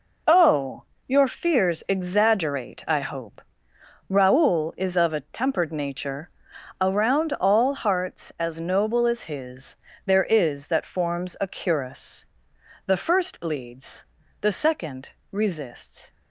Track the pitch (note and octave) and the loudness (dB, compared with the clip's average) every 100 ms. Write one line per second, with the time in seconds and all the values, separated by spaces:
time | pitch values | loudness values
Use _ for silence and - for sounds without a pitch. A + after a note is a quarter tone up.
0 | _ _ - F4+ D4+ D3+ C3+ - _ _ | _ _ 4 6 6 4 -2 -10 _ _
1 | - C4+ C4+ - E4+ D4 F#3 D#3+ - G3 | 0 2 2 0 0 2 2 0 -2 -2
2 | F3+ G3 A3 A3 D#3 C#3 A#2 - - D3+ | 0 2 4 2 0 -4 -6 -10 -2 -2
3 | C#3 C#3 A2 - _ _ _ _ - _ | -2 -8 -12 -18 _ _ _ _ -20 _
4 | _ F#3+ F#3+ C4+ D4+ E3+ D#3 - F#3 F3 | _ 2 4 4 4 2 -2 -4 -2 2
5 | E3+ D3+ - - C4 - D#3+ D#3 C#3+ C3+ | 0 0 -8 -4 -2 0 -2 -2 -4 -6
6 | C#3+ C#3 E3 _ _ - - - F#3+ G3 | -6 -8 -10 _ _ -20 -20 -2 0 2
7 | A3 C#4+ D#4+ - G3 G#3+ B3+ C4+ A3 F#3 | 2 0 0 0 2 4 2 0 0 0
8 | F#3 - - - E3 D#3+ E3+ F#3+ G#3+ A#3+ | -2 -8 -12 -6 -6 -4 -2 0 2 0
9 | A#3+ A#3 - C#3+ B2+ B2+ - - - - | 0 -2 -6 -8 -8 -10 -10 -10 -20 -10
10 | - F#3+ - A3 E3 C#3+ C#3+ D#3+ - F#3 | 0 2 4 4 2 -2 -2 -2 -2 -4
11 | E3+ E3+ F3+ - G3 - - D#3 C3 C3+ | -2 -2 -4 -6 -6 -4 -2 0 -2 -4
12 | - - - _ _ _ _ - - F#3 | -4 -4 -8 _ _ _ _ -16 -2 -2
13 | - F#4 E4+ - E3+ D3 B2 B2+ - - | 2 0 0 -6 -6 -4 -6 -8 -6 -6
14 | _ _ _ _ G#3 G3+ D#4 D#4 D#3+ C3 | _ _ _ _ 0 2 2 0 -6 -10
15 | C3 _ _ G3 G#3+ D#3 B2+ - - - | -14 _ _ -2 -2 -2 -8 -10 -14 -14
16 | - _ _ | -16 _ _